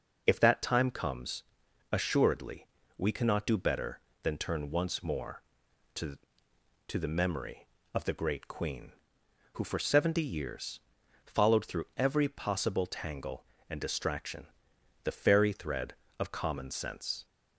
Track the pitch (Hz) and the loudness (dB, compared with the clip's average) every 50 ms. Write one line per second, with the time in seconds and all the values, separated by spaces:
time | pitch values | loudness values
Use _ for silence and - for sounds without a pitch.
0 | _ _ _ _ _ - - - - 117 120 - - - 123 123 131 127 - - | _ _ _ _ _ 4 6 6 6 6 6 4 0 2 2 4 2 2 -2 -2
1 | - 73 65 62 64 - - - _ _ _ _ _ _ _ _ _ _ - 107 | -4 -4 -4 -4 -8 -8 -10 -10 _ _ _ _ _ _ _ _ _ _ -2 -2
2 | - - - 143 131 95 71 65 64 55 58 - - _ _ _ _ _ _ - | -2 0 4 4 4 4 4 0 -6 -10 -10 -12 -16 _ _ _ _ _ _ 0
3 | 87 104 107 - 123 117 104 104 - - 113 98 - 76 69 - 60 58 65 - | 0 0 2 2 2 2 2 2 2 2 0 2 2 0 0 0 -4 -6 -8 -10
4 | _ _ _ _ - 80 78 76 - - 85 78 73 71 76 85 90 90 - - | _ _ _ _ -4 -4 -2 -2 -4 -4 -2 -2 -2 -2 -2 -2 -2 -2 -4 -6
5 | - 82 76 67 60 - - - _ _ _ _ _ _ _ _ _ _ _ - | -2 -2 -2 -2 -4 -8 -12 -14 _ _ _ _ _ _ _ _ _ _ _ -8
6 | 82 73 69 - _ _ _ _ _ _ _ _ _ _ _ _ _ - - 95 | -6 -6 -8 -12 _ _ _ _ _ _ _ _ _ _ _ _ _ -6 -4 -2
7 | 80 73 78 85 90 92 82 67 58 55 60 - - _ _ _ _ _ - - | -2 0 2 2 2 2 0 -4 -6 -8 -12 -14 -20 _ _ _ _ _ -6 -2
8 | - - 82 - - 78 73 69 - _ - - 95 76 67 60 55 - - _ | -2 -2 -4 0 -2 -2 -2 -2 -8 _ -6 -4 -4 -4 -4 -8 -12 -18 -20 _
9 | _ _ _ _ _ _ _ _ _ _ _ - 104 - - - - - - 147 | _ _ _ _ _ _ _ _ _ _ _ -6 -4 -2 -2 -4 -2 4 4 4
10 | 147 165 156 165 160 135 90 76 71 62 53 - - - - - _ _ _ _ | 4 4 0 0 -2 -2 -2 -4 -4 -4 -6 -10 -10 -12 -12 -14 _ _ _ _
11 | _ _ _ _ _ - - - 104 110 113 110 - - - 85 78 _ _ - | _ _ _ _ _ -4 2 4 6 6 6 4 2 0 -6 -6 -6 _ _ 0
12 | 127 139 143 151 147 143 - - - 107 98 - - 110 95 95 92 - - - | 0 2 2 2 0 0 -2 -4 -2 -2 -2 0 0 0 0 0 -2 -2 -4 -8
13 | - 82 76 69 67 67 65 - _ _ _ _ _ _ 78 76 73 69 - - | -6 -6 -6 -6 -6 -6 -8 -8 _ _ _ _ _ _ -6 -6 -4 -4 -4 -2
14 | - 82 73 73 _ - - - - - _ _ _ _ _ _ _ _ _ _ | -2 -2 -2 -2 _ -8 -10 -10 -12 -16 _ _ _ _ _ _ _ _ _ _
15 | _ - - - - - 101 104 104 104 101 - - 78 71 65 64 - - _ | _ -6 -6 2 4 6 6 8 6 4 0 -4 -4 -4 -2 -2 -4 -6 -10 _
16 | _ _ _ - 95 - - - - 80 73 69 65 65 - - - 57 50 50 | _ _ _ -6 -6 -6 -4 -2 -2 -2 -2 -2 -6 -8 -8 -6 -6 -8 -8 -8
17 | - - - - - _ _ _ _ _ _ | -8 -8 -8 -8 -10 _ _ _ _ _ _